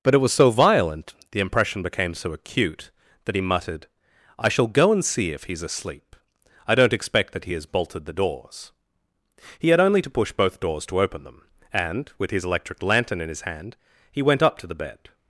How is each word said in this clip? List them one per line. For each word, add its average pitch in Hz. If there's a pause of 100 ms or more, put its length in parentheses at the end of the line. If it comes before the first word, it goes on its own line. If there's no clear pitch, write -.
But 131
it 139
was 127
so 135
violent, 110 (180)
the 104
impression 101
became 87
so 82
acute, - (360)
that 98
he 95
muttered: 90 (540)
"I 110
shall 120
go 139
and 202
see 95
if 71
he's 85
asleep. - (520)
I 110
don't 120
expect -
that 90
he -
has 78
bolted 85
the 80
doors." 78 (880)
He 160
had 165
only 196
to 139
push 110
both -
doors 78
to 92
open 90
them; - (240)
and, 92
with 98
his 92
electric 90
lantern 104
in 80
his 78
hand, 82 (340)
he 139
went 143
up 156
to 92
the 85
bed. 76 (220)